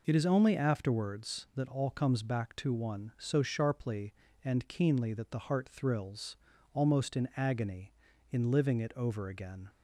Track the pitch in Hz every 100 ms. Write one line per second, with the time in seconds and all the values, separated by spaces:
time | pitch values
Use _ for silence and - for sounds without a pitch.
0 | - 156 175 190 220 170 147 147 - 113
1 | 101 104 110 - - - 131 131 135 -
2 | 143 120 110 120 113 - 139 117 113 101
3 | 107 _ - 156 131 - 147 143 - 104
4 | 104 _ _ _ 135 127 - - 175 135
5 | 113 110 113 113 - 139 123 - 135 113
6 | 95 101 - - _ _ _ 139 147 143
7 | - 131 123 - 135 120 104 92 98 _
8 | _ _ _ 127 120 139 139 120 113 -
9 | 120 107 95 95 92 95 95 _